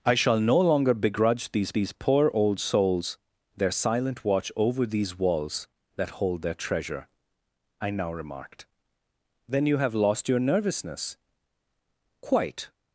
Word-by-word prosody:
"I 120 0 +4
shall 120 -2 +4
no 110 +2 +4
longer 145 -8 +5
begrudge 110 +2 +1
these 100 -3 -1
these 100 -3 -1
poor 145 +3 +3
old 105 -3 +1
souls 90 -3 +1 0.4
their 95 -2 +1
silent 120 +5 -1
watch 100 -2 0
over 125 +4 +1
these 105 -5 -3
walls 85 -5 -1 0.3
that - - -5
hold 90 -3 -1
their 85 - -2
treasure," - - -5 0.7
I 100 - -2
now 95 -5 -4
remarked. 75 -5 -12 0.8
"Then 140 +3 +1
you 145 -1 +3
have 130 -5 0
lost 105 +3 +1
your 125 -1 +3
nervousness?" 190 - -1 1.0
"Quite." - - -1
110 Hz, 140 wpm, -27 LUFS, 95-130 Hz, 1.0 s, longer